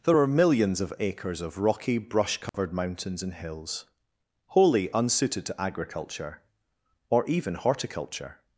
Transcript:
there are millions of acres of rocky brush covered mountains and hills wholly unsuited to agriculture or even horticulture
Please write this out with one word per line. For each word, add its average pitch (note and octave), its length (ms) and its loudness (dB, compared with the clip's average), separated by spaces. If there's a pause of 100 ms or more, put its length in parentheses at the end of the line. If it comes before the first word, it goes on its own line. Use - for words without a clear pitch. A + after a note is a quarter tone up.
there E3 140 6
are C#3+ 140 6
millions C3+ 500 4
of F#2 220 -4
acres F#2 400 -4
of E2 180 -8
rocky G#2+ 380 0
brush G#2 400 0
covered F2+ 360 -6
mountains F2+ 480 -4
and F#2 120 -6
hills D#2+ 520 -10 (600)
wholly C3+ 460 6
unsuited A#2 540 0
to - 140 -6
agriculture D#2+ 800 -8 (680)
or A#2+ 180 2
even D3 280 -2
horticulture - 840 -6 (180)